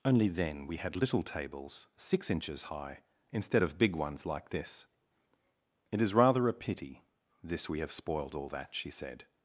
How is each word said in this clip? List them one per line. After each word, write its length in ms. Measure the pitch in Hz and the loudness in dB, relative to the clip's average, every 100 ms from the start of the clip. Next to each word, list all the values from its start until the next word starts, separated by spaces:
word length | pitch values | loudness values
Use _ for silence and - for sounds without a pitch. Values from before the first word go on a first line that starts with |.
'Only 260 | 139 123 104 | 6 6 6
then 360 | 85 82 73 71 | 2 0 -2 -8
we 100 | 82 | -4
had 200 | 92 | -4
little 280 | 92 127 110 | 0 2 2
tables 640 | 80 85 69 69 71 - - - | 0 -4 -6 -8 -10 -12 -14 -8
six 320 | - 185 - | 0 0 2
inches 340 | 85 80 71 | -2 -2 -8
high, 400 | - 76 69 67 _ _ _ | -6 -8 -8 -12 _ _ _
instead 320 | 113 - 117 | -6 2 2
of 160 | 87 78 | 2 2
big 180 | 113 80 | 2 2
ones 300 | 73 71 85 | -4 -4 -6
like 240 | 73 - | -6 -4
this.' 360 | 82 - - - _ _ _ _ _ _ _ _ _ _ | -6 -6 -12 -14 _ _ _ _ _ _ _ _ _ _
'It 100 | 107 | 0
is 120 | 110 | 4
rather 340 | 107 127 127 120 | 8 8 6 2
a 60 | |
pity 500 | 113 - - 69 65 _ _ _ _ | 0 -6 -6 -6 -14 _ _ _ _
this 260 | 82 85 - | -6 -2 -2
we 100 | 78 | -2
have 120 | 76 | -2
spoiled 420 | - - 78 69 | -4 -2 -2 -2
all 140 | 73 69 | -6 -6
that,' 260 | 71 - | -8 -8
she 160 | - 76 | -8 -6
said. 360 | - 69 62 - _ | -6 -6 -10 -18 _